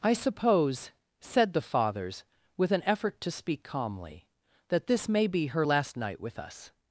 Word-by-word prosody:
"I 220 +3 +5
suppose," 215 - +2 0.3
said 230 -7 +3
the 160 - +2
fathers, 100 -7 -2 0.3
with 185 +1 +2
an 195 -3 +3
effort 205 0 0
to - - -3
speak 160 -3 -5
calmly, 100 - -7 0.4
"that 175 -1 +1
this 245 -3 +1
may 215 0 +4
be 175 -6 0
her 155 +3 +1
last 145 -3 +2
night 105 -5 -6
with 115 - -9
us." - - -12
165 Hz, 175 wpm, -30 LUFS, -, 0.4 s, I